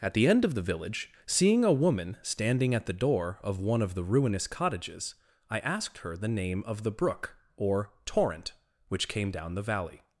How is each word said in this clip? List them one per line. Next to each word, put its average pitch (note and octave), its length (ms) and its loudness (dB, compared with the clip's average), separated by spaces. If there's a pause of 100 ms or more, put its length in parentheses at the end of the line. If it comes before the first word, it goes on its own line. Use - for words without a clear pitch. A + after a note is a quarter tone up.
At G2 120 -2
the A2+ 120 8
end A#3 160 6
of F3 120 0
the G2 80 0
village, E2+ 500 -6 (140)
seeing G#3+ 360 4
a G#3 100 6
woman B2 500 2
standing B2+ 500 0
at A#2 140 0
the F#2 60 -2
door F#2 500 0
of F#2+ 180 -2
one A2 220 2
of F#2 100 -2
the F2+ 100 -4
ruinous G#2 440 2
cottages, - 680 -6 (340)
I A2 120 -4
asked F#3+ 400 -6
her E2+ 180 -6
the G2+ 100 -4
name F#2+ 360 -2
of G#2+ 180 -6
the G#2+ 100 -2
brook, - 460 -2 (180)
or G2+ 380 0 (120)
torrent, - 480 -2 (340)
which - 200 -2
came G2+ 220 -2
down E2+ 240 -6
the F#2+ 80 -4
valley. G#2 400 -4 (180)